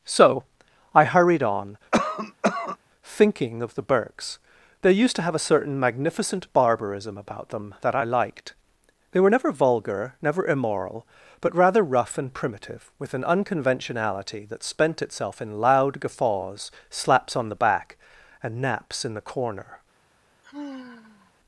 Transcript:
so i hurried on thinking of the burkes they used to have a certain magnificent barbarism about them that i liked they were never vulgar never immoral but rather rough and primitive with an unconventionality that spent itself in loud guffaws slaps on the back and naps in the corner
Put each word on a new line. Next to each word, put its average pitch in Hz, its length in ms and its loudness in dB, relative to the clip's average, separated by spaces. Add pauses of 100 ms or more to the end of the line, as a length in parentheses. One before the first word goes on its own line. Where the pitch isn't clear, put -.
so 135 380 4 (500)
i 156 120 8
hurried 175 380 4
on 101 340 -4 (1300)
thinking 123 580 0
of 113 140 -8
the - 60 -6
burkes - 560 -2 (440)
they 185 100 6
used 226 260 4
to 196 40 -2
have 165 140 -2
a 151 40 0
certain 143 400 0
magnificent 139 760 -2
barbarism 107 640 2
about 107 320 -14
them 104 320 -10
that 117 140 0
i 131 80 0
liked 117 500 -4 (600)
they 180 60 2
were 196 120 6
never 262 200 2
vulgar 123 680 0
never 151 260 -2
immoral 113 580 -4 (360)
but - 140 -2
rather 190 280 6
rough 127 340 0
and 135 160 -8
primitive - 680 -10
with 139 140 -10
an 135 120 -4
unconventionality 120 1200 -2
that - 140 -12
spent 160 400 -2
itself - 380 -8
in 107 200 -8
loud 135 380 4
guffaws 104 720 -6 (180)
slaps - 460 0
on 117 140 -2
the 104 60 -8
back 101 420 0 (460)
and 117 180 -6
naps - 440 -6
in 113 100 -6
the 107 60 -8
corner - 600 -8 (1700)